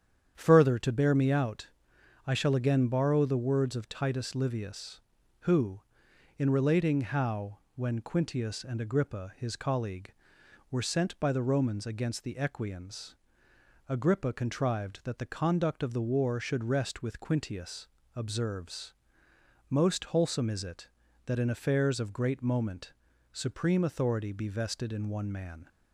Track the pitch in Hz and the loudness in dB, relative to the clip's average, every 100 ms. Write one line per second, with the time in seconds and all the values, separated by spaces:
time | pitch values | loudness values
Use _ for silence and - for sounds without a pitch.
0 | _ _ _ - - 160 135 120 - 117 | _ _ _ -2 8 10 10 4 0 2
1 | 143 139 135 143 120 107 - _ _ _ | 4 4 4 2 0 -6 -18 _ _ _
2 | - _ - 131 147 135 127 135 123 127 | -20 _ -4 0 2 4 4 4 4 2
3 | 139 147 139 131 123 139 131 120 - - | 4 4 2 2 2 2 2 -2 -8 -4
4 | 135 127 123 131 131 117 98 - - - | -2 -2 -4 -2 -2 -2 -6 -10 -14 -18
5 | _ _ _ _ - 175 107 95 _ _ | _ _ _ _ 2 2 2 -6 _ _
6 | _ _ - - 139 135 139 170 165 143 | _ _ -20 -2 2 4 4 4 4 0
7 | 117 143 123 104 101 101 _ - 123 117 | 0 0 0 -2 -6 -12 _ -4 -2 -2
8 | - 175 160 127 113 - 131 117 110 135 | -2 0 0 -2 -4 -6 -6 -6 0 0
9 | 139 104 95 - 120 - - 131 110 92 | 0 -6 -10 -8 -8 -4 -2 -2 -2 -8
10 | 95 _ _ _ - - _ 127 - 170 | -14 _ _ _ -20 -20 _ -4 0 0
11 | 185 - 147 131 123 139 127 104 117 107 | 0 0 0 2 2 2 2 0 -6 -4
12 | 120 - 123 113 139 - 107 90 92 104 | -4 -4 -8 -4 -4 -2 -6 -6 -12 -14
13 | - - _ _ _ _ _ _ - 131 | -16 -20 _ _ _ _ _ _ -6 0
14 | 143 190 127 - 120 - 131 110 101 - | 2 2 0 -2 -4 0 0 0 -4 -8
15 | - 117 120 - 156 175 160 - 135 120 | -10 -8 -8 0 2 2 0 -2 -4 -2
16 | 117 135 131 120 - 135 113 139 120 - | 0 2 2 -2 -2 -2 0 0 -2 -6
17 | 117 - - 156 - 98 87 - - _ | -8 -8 -2 -2 0 -10 -10 -14 -16 _
18 | _ - 110 107 113 98 87 - - _ | _ -8 -6 -2 -2 -4 -10 -14 -14 _
19 | _ _ _ _ _ _ _ 143 180 - | _ _ _ _ _ _ _ 2 2 2
20 | - 160 170 - 113 104 95 82 - _ | 0 0 2 0 -2 -2 -8 -12 -18 _
21 | _ _ - 123 120 113 - 139 139 120 | _ _ -4 0 0 0 0 2 2 0
22 | 107 101 123 135 123 123 110 90 - _ | -4 -2 -2 0 0 0 0 -6 -14 _
23 | _ _ _ - 127 - 165 185 170 - | _ _ _ -8 -6 -2 0 2 0 0
24 | 123 113 104 98 107 101 113 - 120 107 | 0 0 -4 -6 -4 -4 -4 -4 -6 -4
25 | 104 104 104 98 90 80 80 _ _ | -4 -4 -4 -6 -8 -12 -18 _ _